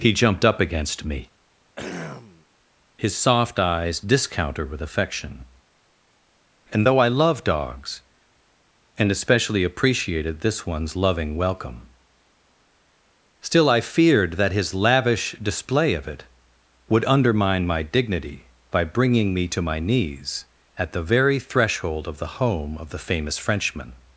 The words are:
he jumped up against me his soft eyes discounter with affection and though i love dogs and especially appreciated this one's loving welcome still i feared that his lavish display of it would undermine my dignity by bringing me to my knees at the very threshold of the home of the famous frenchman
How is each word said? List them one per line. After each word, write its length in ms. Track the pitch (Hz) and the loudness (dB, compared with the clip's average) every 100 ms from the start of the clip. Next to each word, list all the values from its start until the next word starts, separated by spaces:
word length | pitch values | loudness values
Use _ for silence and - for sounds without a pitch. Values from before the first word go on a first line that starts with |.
he 120 | 117 | 4
jumped 300 | 98 117 92 | 4 4 6
up 160 | 113 - | 4 4
against 460 | 87 82 76 - | 0 0 -4 -6
me 240 | 76 69 - _ _ _ _ - 95 180 160 135 113 82 80 _ _ _ _ - | -6 -8 -10 _ _ _ _ -16 -12 -10 -10 -14 -18 -20 _ _ _ _ _ -6
his 180 | 110 - | -4 0
soft 440 | 135 120 117 - | 2 2 0 0
eyes 400 | 90 85 85 85 | 0 0 -2 -4
discounter 640 | 101 131 - - 76 69 71 | 0 0 0 -4 -4 -4 -8
with 160 | 73 | -8
affection 640 | 78 - 95 - - - - _ _ _ _ _ _ _ _ _ _ _ _ | -6 -2 -4 -6 -12 -14 -18 _ _ _ _ _ _ _ _ _ _ _ _
and 140 | 107 113 | 2 4
though 140 | 131 | 6
i 100 | 120 | 4
love 340 | 127 165 139 | 4 2 2
dogs 600 | - 78 67 64 - - _ _ _ _ _ _ _ _ _ - | 0 -2 -4 -10 -14 -16 _ _ _ _ _ _ _ _ _ -2
and 140 | 101 | 0
especially 540 | 95 - 120 - 104 | 0 2 2 2 0
appreciated 760 | 90 - 131 123 - 82 78 78 | 0 0 0 0 -2 -4 -4 -2
this 260 | 110 - | -4 -2
one's 300 | - 80 80 | -6 -4 -4
loving 400 | 92 95 85 78 78 | 0 0 0 -4 -2
welcome 540 | 92 92 - 60 - _ _ _ _ _ _ _ _ _ _ _ _ _ _ _ | -2 -2 -10 -14 -20 _ _ _ _ _ _ _ _ _ _ _ _ _ _ _
still 280 | - 165 151 | 2 4 6
i 120 | 117 | 4
feared 560 | - - 165 127 90 87 | 2 4 6 6 2 0
that 160 | 98 | 0
his 200 | 101 90 | 0 -2
lavish 640 | 95 110 131 120 110 - - | 0 4 4 2 -2 -4 -6
display 500 | 104 - - 135 160 | -6 -6 -2 0 0
of 140 | 80 69 | -2 -4
it 160 | 71 - _ _ _ _ _ _ | -12 -16 _ _ _ _ _ _
would 160 | 113 | 2
undermine 640 | - 139 123 107 98 95 87 | 4 4 4 2 2 2 0
my 160 | 80 | -2
dignity 640 | 78 123 117 87 - 65 - _ _ | 0 -2 0 -4 -4 -14 -20 _ _
by 140 | 90 | -2
bringing 480 | 82 113 127 120 101 | 0 0 2 2 2
me 160 | 92 90 | 0 -2
to 120 | - | -2
my 180 | 82 78 | -4 -2
knees 680 | 85 127 82 67 69 - - _ _ - | 0 0 -2 -6 -10 -12 -14 _ _ -8
at 160 | 87 | -4
the 100 | 90 | -4
very 340 | 82 120 139 139 | 2 2 4 0
threshold 680 | - 127 110 - 85 78 87 | -2 0 0 0 -4 -4 -6
of 100 | 78 | -8
the 180 | 78 | -10
home 420 | - 123 87 73 78 | -2 0 0 -4 -8
of 140 | 80 | -10
the 80 | - | -12
famous 380 | - 85 76 - | -4 -2 -2 -4
frenchman 540 | - 101 - - 60 - _ | -2 -2 -4 -8 -14 -18 _